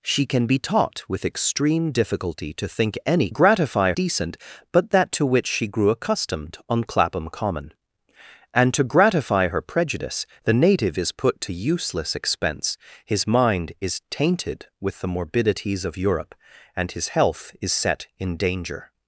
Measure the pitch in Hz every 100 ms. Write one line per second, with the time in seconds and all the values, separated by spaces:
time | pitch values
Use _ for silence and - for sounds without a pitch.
0 | - - 135 127 117 131 - 214 - -
1 | - 95 90 - - - 147 160 165 123
2 | 107 95 90 - 76 - 98 - 110 -
3 | - 170 101 113 180 214 143 110 95 87
4 | 185 - 82 - - - _ 175 - 190
5 | 175 - 143 127 - - 110 110 101 113
6 | - 214 - 82 76 - - 117 113 -
7 | 85 90 80 - 104 80 73 _ _ _
8 | _ _ - - _ 120 127 131 127 143
9 | 214 185 - 101 90 87 - 165 170 76
10 | 65 - - - - 117 170 202 101 92
11 | 85 - 127 - - 87 113 170 - 85
12 | 78 - - - 82 76 - - - -
13 | _ 104 - 120 120 95 82 - 92 -
14 | _ - 156 180 - 69 - _ 95 -
15 | 92 90 85 117 107 95 104 98 90 92
16 | 95 82 78 - _ - - - 90 87
17 | - 165 113 82 - - 92 - 98 78
18 | - _ 92 82 95 92 87 73 - _